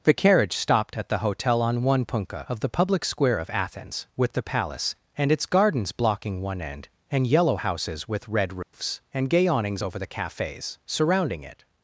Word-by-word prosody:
The 155 - +7
carriage 185 - +5
stopped - - +2
at - - -5
the - - 0
hotel 115 +3 +1
on 120 +1 +1
one 135 -1 +3
punka 110 -4 -5
of 125 -3 -4
the 135 - 0
public 180 - +1
square 125 - +2
of 80 - -8
Athens, - - -4
with - - 0
the - - -2
palace - - -2 0.2
and 145 +1 +2
its 155 0 +2
gardens 185 - +3
blocking 105 -4 -1
one 95 -1 -5
end, 70 -2 -9 0.2
and 135 -2 +2
yellow 155 +3 +4
houses 85 -5 -3
with 110 +2 -5
red 100 -4 0
roofs, 90 -1 -6
and 135 0 -1
gay 180 +2 +5
awnings 105 - 0
over 95 -4 -4
the - - -8
cafes, - - -6
surrounding 155 - +1
it. 65 - -16
120 Hz, 195 wpm, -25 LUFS, 95-145 Hz, 0.2 s, The